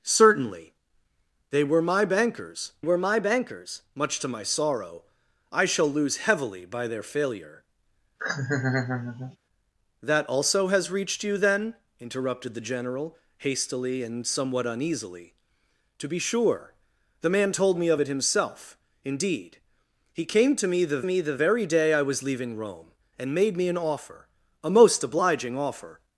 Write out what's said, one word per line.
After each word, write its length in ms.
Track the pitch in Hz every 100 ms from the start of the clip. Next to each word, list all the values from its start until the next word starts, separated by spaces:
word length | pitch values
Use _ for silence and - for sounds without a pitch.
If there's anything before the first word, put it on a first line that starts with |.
"Certainly. 680 | - - 220 160 120 87 82 _ _ _ _ _ _ _ _
They 120 | 143
were 180 | 143 165
my 240 | 170 190
bankers 680 | 202 190 233 - 85 85 - _
were 160 | 151 175
my 220 | 185 220
bankers, 600 | 202 247 - 95 - - _ -
much 240 | 143 -
to 80 | 139
my 160 | 117
sorrow. 600 | 98 - 151 123 90 85 _ _ _ _ _
I 140 | 156 185
shall 240 | - 151
lose 280 | 143 143 -
heavily 480 | - 196 123 95 90
by 200 | 117 120
their 160 | 110
failure." 640 | - 147 143 104 78 76 _ _ _ _ _ _ - 143 127 139 131 131 123 123 120 120 127 - _ _ _ _ _ _
"That 240 | 117 151
also 440 | 147 131 147 196 190
has 200 | 196 170
reached 340 | 196 185 -
you, 140 | 208 202
then?" 380 | 196 202 220 226 _ _
interrupted 560 | 120 127 131 127 127
the 120 | 120 110
General, 500 | 127 123 131 160 - _ _
hastily 640 | 139 135 - 127 127 131
and 220 | 113 120
somewhat 400 | 117 - 131 127
uneasily. 680 | 120 117 160 135 101 90 87 _ _ _ _ _ _ _
"To 100 | 143
be 80 | 170
sure. 560 | - 233 214 104 - _ _ _ _ _
The 80 | 165
man 240 | 196 202
told 240 | 185 190 175
me 120 | 170
of 120 | 151
it 80 | 143
himself. 680 | 139 - 208 139 - - - _ _
Indeed, 560 | 135 139 196 135 87 - _ _ _ _ _
he 100 | -
came 320 | 165 214 262 285
to 120 | 190
me 180 | 180 165
the 160 | 143
me 180 | 185 185
the 160 | 151 135
very 320 | 160 233 185
day 260 | 165 156
I 80 | 156
was 220 | 139 127
leaving 320 | 135 127 123 110
Rome, 360 | 107 85 82 _ _ -
and 140 | 127
made 220 | 156 214 175
me 120 | 180
an 100 | 175
offer 500 | 160 139 - - _ _ _ _
a 60 | 156
most 340 | 202 214 -
obliging 520 | 139 147 180 147 123 127
offer." 440 | 143 - - 80 _